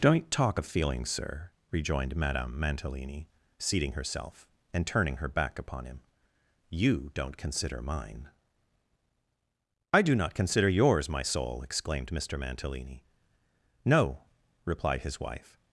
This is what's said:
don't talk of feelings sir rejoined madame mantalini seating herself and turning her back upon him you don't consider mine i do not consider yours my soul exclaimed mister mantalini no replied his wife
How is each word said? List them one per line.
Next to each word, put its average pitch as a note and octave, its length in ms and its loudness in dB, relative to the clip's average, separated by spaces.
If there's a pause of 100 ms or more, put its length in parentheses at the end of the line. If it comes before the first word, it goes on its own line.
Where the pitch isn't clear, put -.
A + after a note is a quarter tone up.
don't E3 300 6
talk A#2 280 2
of D#2+ 80 0
feelings C2 460 0
sir - 400 -6 (220)
rejoined D2 420 0
madame C2 420 -2
mantalini C#2 680 -4 (320)
seating D2 340 0
herself - 540 -8 (260)
and F2 140 2
turning D2+ 300 0
her D#2+ 100 -6
back C#2 320 -2
upon B1+ 280 -10
him C2+ 160 -14 (680)
you E2 440 2
don't C#2 220 -4
consider C2 460 -4
mine B1+ 460 -8 (1600)
i G3+ 100 8
do D#3 120 6
not E2+ 200 2
consider G2 340 4
yours F#2 400 6
my D2 140 -2
soul B1 400 -2
exclaimed C2+ 500 -4
mister D#2 260 -4
mantalini C2 640 -6 (800)
no G#2 360 4 (440)
replied D2 360 0
his - 180 -6
wife - 400 -10 (140)